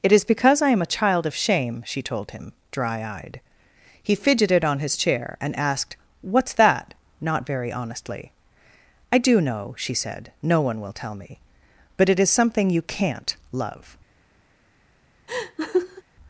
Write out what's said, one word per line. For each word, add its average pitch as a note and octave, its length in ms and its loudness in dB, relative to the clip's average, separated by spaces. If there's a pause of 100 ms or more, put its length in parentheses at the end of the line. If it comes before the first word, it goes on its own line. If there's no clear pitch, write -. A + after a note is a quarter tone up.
"It G3 80 6
is G#3 140 6
because C4 360 4
I C#4+ 80 2
am A3 120 4
a E3 60 -2
child F3+ 380 0
of D3+ 100 -4
shame," B2 500 -2
she - 160 -6
told G#2+ 300 -6
him, - 220 -14 (180)
dry A2+ 320 -4
eyed. G#2 360 -12 (600)
He G#3 140 2
fidgeted F#3+ 500 4
on C#3+ 140 0
his D3 180 -2
chair, B2 420 -2
and D3 160 -4
asked, C#3+ 400 -2 (260)
"What's A#3 320 0
that?" F3 420 4 (240)
not D#3+ 260 -2
very B2 260 -4
honestly. A#2 600 -8 (800)
"I B3+ 80 4
do A#3+ 200 6
know," A#2 380 -2
she - 160 -6
said, - 380 -8 (100)
"no E3 200 2
one A2+ 200 -2
will G#2 120 -10
tell A2 200 -10
me, F#2+ 260 -16 (580)
but F#3+ 120 4
it F#3 100 2
is G3 100 4
something A3+ 400 2
you E3+ 120 2
can't - 560 -4 (140)
love." - 440 -8 (2250)